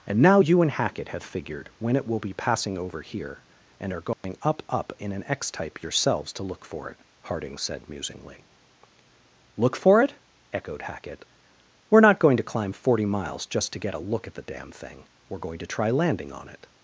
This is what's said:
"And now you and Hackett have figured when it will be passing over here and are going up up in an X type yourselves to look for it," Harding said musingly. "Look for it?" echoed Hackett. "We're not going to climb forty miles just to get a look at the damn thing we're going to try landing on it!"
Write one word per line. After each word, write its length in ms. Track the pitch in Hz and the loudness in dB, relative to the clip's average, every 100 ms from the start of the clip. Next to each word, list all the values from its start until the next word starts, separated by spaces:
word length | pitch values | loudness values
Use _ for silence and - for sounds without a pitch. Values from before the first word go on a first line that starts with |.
| - | 0
"And 120 | 104 | 6
now 200 | 165 202 | 8 8
you 240 | 156 175 | 6 4
and 100 | 160 | 4
Hackett 380 | 123 113 - - | 0 -4 -4 -8
have 140 | 87 | -10
figured 460 | - 90 76 73 - _ | -8 -10 -8 -10 -12 _
when 180 | 113 131 | -2 0
it 120 | 110 | 0
will 120 | 113 | -4
be 140 | 101 | -4
passing 440 | 92 - 113 107 92 | -4 -2 0 -2 -4
over 240 | 90 82 | -6 -8
here 420 | - 101 71 67 _ _ _ _ | -8 -8 -8 -12 _ _ _ _
and 140 | 98 | -8
are 80 | 87 | -6
going 360 | - 117 95 92 | -6 -6 -8 -4
up 220 | 156 156 - | -2 -2 -4
up 240 | 120 - - | -4 -4 -8
in 140 | 104 | -8
an 120 | 98 - | -6 -4
X 240 | 139 - | -4 -4
type 300 | - 80 - | -6 -10 -8
yourselves 500 | 82 - 139 87 73 | -6 0 0 0 -4
to 100 | - | -8
look 200 | 98 90 | -8 -8
for 260 | - 80 69 | -10 -10 -10
it," 80 | - _ _ | -14 _ _
Harding 340 | - 85 73 71 | -8 -8 -6 -8
said 320 | - 71 - | -8 -8 -10
musingly. 560 | 73 69 67 71 - _ _ _ _ _ _ _ _ _ _ _ - | -12 -12 -12 -18 -20 _ _ _ _ _ _ _ _ _ _ _ 0
"Look 180 | 123 - | 0 4
for 260 | 190 208 | 6 6
it?" 160 | 277 - _ _ _ | 6 -2 _ _ _
echoed 300 | 98 - 73 | -8 -8 -10
Hackett. 420 | - - - 76 - _ _ _ _ _ _ | -10 -12 -12 -14 -18 _ _ _ _ _ _
"We're 120 | 220 | 8
not 180 | 214 196 | 8 8
going 180 | 156 120 | 6 6
to 60 | |
climb 300 | - 117 101 | 0 -4 -4
forty 340 | - - 113 104 | -2 2 2 2
miles 400 | 101 85 71 - | 0 -4 -8 -4
just 260 | 113 - | -4 -4
to 60 | 95 | -6
get 180 | 101 | -6
a 40 | 78 | -6
look 280 | 90 113 - | -4 -6 -6
at 80 | |
the 60 | - | -14
damn 320 | 67 67 67 | -12 -12 -14
thing 340 | - - 67 - _ _ | -16 -16 -16 -20 _ _
we're 100 | 95 | -10
going 200 | 82 82 | -10 -10
to 80 | - | -8
try 240 | - 110 | -2 0
landing 420 | 131 170 107 71 | 2 0 -2 -6
on 160 | 65 - | -12 -16
it!" 180 | - - _ | -20 -20 _